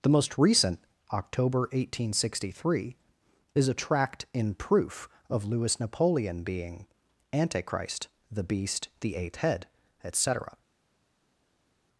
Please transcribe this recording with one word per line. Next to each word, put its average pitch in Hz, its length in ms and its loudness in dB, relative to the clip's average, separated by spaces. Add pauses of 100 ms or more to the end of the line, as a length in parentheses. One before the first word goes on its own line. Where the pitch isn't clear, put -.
The 135 60 6
most 147 300 4
recent 139 400 6 (340)
(October, 127 580 0
eighteen 123 400 -2
sixty 101 380 -2
three) 127 460 -2 (580)
is 139 140 4
a 131 80 0
tract - 560 0
in 110 220 0
proof - 560 0 (180)
of 113 160 -2
Louis 113 340 -2
Napoleon 110 640 0
being 87 440 -6 (480)
Antichrist, 143 760 -2 (240)
the 104 120 -2
Beast, 98 440 -2 (140)
the 104 140 -2
eighth 87 200 -6
Head, 143 320 -2 (340)
et - 140 -10
cetera. - 400 -2 (1400)